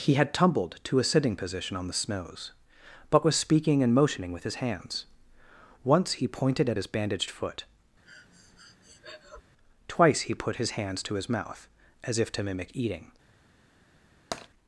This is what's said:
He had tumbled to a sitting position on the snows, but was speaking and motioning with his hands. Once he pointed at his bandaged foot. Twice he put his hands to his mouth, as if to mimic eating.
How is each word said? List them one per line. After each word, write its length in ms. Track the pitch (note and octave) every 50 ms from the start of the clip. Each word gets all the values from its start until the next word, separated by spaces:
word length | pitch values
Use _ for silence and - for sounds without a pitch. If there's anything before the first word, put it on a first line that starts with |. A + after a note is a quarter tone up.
He 140 | - - C#3
had 180 | C3+ D3 - -
tumbled 460 | - F3+ F3+ D3+ A#2 F2+ E2 - - _
to 120 | - C#3
a 60 | C3 A#2+
sitting 320 | - - D#3+ C#3+ B2+ G2
position 420 | - G2 F2+ F2+ F2+ - - G2+
on 100 | F#2 F2+
the 60 | F#2 -
snows, 600 | - - - G#2 F#2+ E2+ D#2+ F#2 - - - _ _ _ _ _ _ - - - - - -
but 120 | - D3+ -
was 120 | D#3+ -
speaking 480 | - - - D#3+ D#3 D#3 D#3+ D3 C#3 C3
and 100 | A#2+ A#2
motioning 380 | C3 D3 C#3 - - F#2 F2
with 100 | F2 E2+
his 140 | - A2 G#2
hands. 500 | - B2+ B2 G#2 E2 - - - - - _ - _ _ _ _ - - - - - - - - _ -
Once 300 | B2 C#3+ F3+ F3+ - -
he 140 | - B2+
pointed 400 | A2 - - C3+ C3 C3 - D3
at 120 | B2 A2
his 100 | G#2 F#2
bandaged 420 | - - A2 G#2 G2+ G2+ F2 - -
foot. 360 | - - A2 E2+ - - - _ _ _ _ _ _ _ _ - - - - _ _ - _ _ _ _ - - _ _ _ _ - _ _ - - - _ - - - _ _ _ _ _ _ _ _ _
Twice 340 | - - - F3 D#3 A#2 -
he 120 | - - A2
put 240 | - - A#2 G#2
his 140 | - A#2 G2
hands 300 | - - G#2 G2 G2 - -
to 100 | - G#2+
his 160 | G2 F#2+ -
mouth, 360 | A#2+ G#2 F2 - - - - _ _ _ _ _ _ _ -
as 140 | - A2+
if 120 | A2+ A2 - -
to 100 | - G#2
mimic 280 | G2 F#2 F#2 - - -
eating. 380 | C3+ A#2+ G#2+ F#2 D#2+ - - _ _ _ _ _ _ _ _ _ _ _ _ _ _ _ _ _ _ _ _ _ _ _ _ - - - _ _ _ _